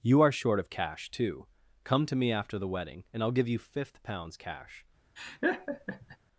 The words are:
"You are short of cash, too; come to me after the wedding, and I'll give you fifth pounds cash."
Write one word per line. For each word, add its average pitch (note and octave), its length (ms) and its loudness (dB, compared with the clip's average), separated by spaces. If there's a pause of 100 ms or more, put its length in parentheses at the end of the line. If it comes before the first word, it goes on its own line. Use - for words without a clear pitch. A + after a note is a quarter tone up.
"You B2+ 180 8
are D3+ 100 8
short A2 280 2
of F2+ 120 -6
cash, D#2 400 -6
too; E2+ 340 -2 (380)
come C#3+ 240 2
to C#3 80 -2
me B2 160 2
after G#2+ 260 -2
the F#2+ 100 -2
wedding, F2+ 360 -6 (100)
and A2+ 80 -2
I'll A2 80 2
give B2 180 2
you A#2 120 0
fifth - 420 -8
pounds E2+ 340 -8
cash." - 520 -12 (1500)